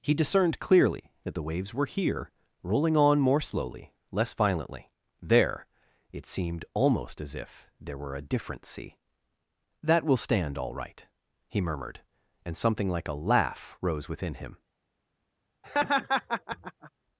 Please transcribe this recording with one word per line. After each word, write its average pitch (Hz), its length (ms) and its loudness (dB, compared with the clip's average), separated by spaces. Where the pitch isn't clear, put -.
He 151 120 0
discerned 165 460 2
clearly 120 520 4
that 80 120 -6
the 82 80 -2
waves 90 320 -4
were 135 120 0
here 107 460 -2
rolling 147 320 2
on 147 240 6
more 139 220 4
slowly, 64 520 -6
less 107 200 0
violently; 87 600 -2
there 85 440 2
it 71 120 -10
seemed 85 460 -2
almost 104 480 0
as 73 160 -8
if - 320 -12
there 73 160 -8
were 69 180 -8
a 71 120 -10
different - 360 -4
sea. - 320 -8
"That 160 200 4
will 143 120 4
stand 80 420 0
all 62 160 -6
right!" - 320 -10
he 104 100 -2
murmured, 73 400 -4
and 85 100 -4
something 107 320 0
like 87 220 -2
a 73 100 -4
laugh 92 640 0
rose 78 260 -2
within 80 280 -6
him. 65 220 -12